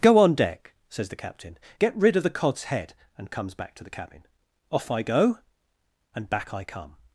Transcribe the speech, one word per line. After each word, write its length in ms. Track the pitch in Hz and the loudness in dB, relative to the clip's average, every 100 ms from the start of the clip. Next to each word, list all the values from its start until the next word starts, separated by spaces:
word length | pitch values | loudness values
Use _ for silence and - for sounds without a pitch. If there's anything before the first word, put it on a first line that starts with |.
'Go 160 | 226 220 | 8 8
on 160 | 190 | 6
deck,' 400 | 147 95 80 - _ _ | 4 0 -2 -20 _ _
says 200 | - 95 | -10 -10
the 60 | |
captain. 420 | - 98 - 90 82 - _ | -10 -14 -14 -20 -20 -20 _
'Get 160 | 220 | -2
rid 220 | 226 208 190 | 4 4 4
of 80 | |
the 60 | 175 | 0
cod's 360 | - 151 - - | 0 -2 -2 -4
head, 280 | 127 82 _ _ - | -6 -6 _ _ -16
and 140 | 98 | -10
comes 220 | - 98 | -8 -8
back 200 | - 90 - | -10 -14 -14
to 80 | |
the 60 | 90 | -18
cabin.' 360 | - 87 76 _ _ _ _ _ | -14 -16 -18 _ _ _ _ _
Off 220 | 151 - | -6 -2
I 100 | 117 | -4
go, 360 | 113 120 233 226 _ _ _ _ _ _ _ | 0 2 2 0 _ _ _ _ _ _ _
and 140 | - 101 | -12 -6
back 240 | 104 - | -6 -6
I 120 | 101 | -12
come. 320 | 98 - 71 76 _ | -10 -14 -16 -20 _